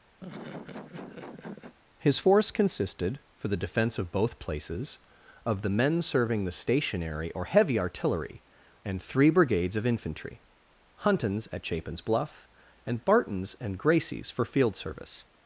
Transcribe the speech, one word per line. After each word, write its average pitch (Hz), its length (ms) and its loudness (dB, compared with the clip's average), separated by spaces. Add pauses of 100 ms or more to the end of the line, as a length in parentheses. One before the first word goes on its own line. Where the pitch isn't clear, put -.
(2000)
His - 200 2
force 202 340 6
consisted, 107 720 0 (140)
for - 120 -8
the 101 100 0
defense 110 400 0
of 92 140 -4
both 110 280 -2
places, - 600 -6 (460)
of 104 180 -2
the 101 60 0
men 143 340 2
serving 113 420 2
the 90 60 -2
stationary 85 800 -2
or 90 140 -4
heavy 160 340 4
artillery, 92 640 -2 (420)
and 95 160 -4
three 139 300 4
brigades 107 440 4
of 110 100 -2
infantry - 560 -4 (560)
Hunton's 113 540 0
at 87 120 -6
Chapin's 82 380 -6
Bluff, 123 460 -2 (380)
and 117 180 -4
Barton's 104 520 2
and 98 220 -6
Gracie's - 540 0
for 120 140 0
field 120 300 2
service. - 500 -10 (200)